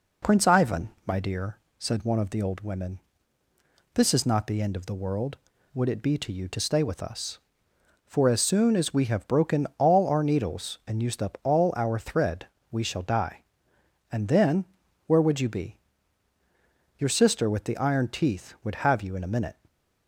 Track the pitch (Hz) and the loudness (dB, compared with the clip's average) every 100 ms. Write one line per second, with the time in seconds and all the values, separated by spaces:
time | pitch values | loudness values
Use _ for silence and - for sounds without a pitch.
0 | _ _ - 208 190 185 135 90 107 _ | _ _ 2 4 6 6 4 0 -6 _
1 | - 95 98 92 98 - _ _ - 113 | -4 -4 -2 -4 -6 -10 _ _ -4 -2
2 | 113 113 101 110 98 92 104 95 90 95 | 0 -2 0 -2 -2 -4 -6 -6 -6 -10
3 | _ _ _ _ _ _ _ _ _ - | _ _ _ _ _ _ _ _ _ 0
4 | 240 143 127 107 - 107 104 92 90 98 | 2 2 2 0 0 -2 -2 -4 -6 -6
5 | 95 98 131 - _ _ _ 127 123 110 | -4 -4 -4 -8 _ _ _ -4 -2 -2
6 | 135 147 - 92 92 - - 151 143 87 | -2 -2 -4 -6 -6 -6 -2 0 0 -4
7 | - 113 - - _ _ _ _ _ _ | -10 -10 -12 -12 _ _ _ _ _ _
8 | _ - 131 117 - 196 233 214 151 139 | _ 2 4 4 2 2 4 2 2 0
9 | 120 107 - 135 160 151 143 - 147 185 | 0 -2 0 0 2 0 -2 0 4 4
10 | 175 151 151 147 92 92 - - - 110 | 4 0 2 0 -2 -6 -10 -12 -6 -2
11 | 117 - 101 - 135 151 175 120 113 113 | -2 -2 -6 -4 0 2 2 0 -2 -4
12 | - 175 117 85 - _ _ 113 113 98 | -2 0 0 -4 -14 _ _ -6 -4 -6
13 | 90 113 82 - _ _ _ _ _ _ | -2 -2 -2 -8 _ _ _ _ _ _
14 | _ 113 101 165 175 175 185 _ _ _ | _ -4 2 2 4 0 -4 _ _ _
15 | - 160 160 143 123 107 107 - _ _ | 2 2 4 0 -2 -4 -8 -14 _ _
16 | _ _ _ _ _ _ _ _ _ _ | _ _ _ _ _ _ _ _ _ _
17 | 139 - 233 - 110 104 - - 139 139 | -2 4 4 4 0 0 -4 -2 0 0
18 | 120 - 156 92 - - 107 - 139 120 | -2 0 -2 -2 -10 -8 -8 0 2 2
19 | 98 95 87 117 92 - _ _ _ _ | -2 -6 -2 -2 -4 -8 _ _ _ _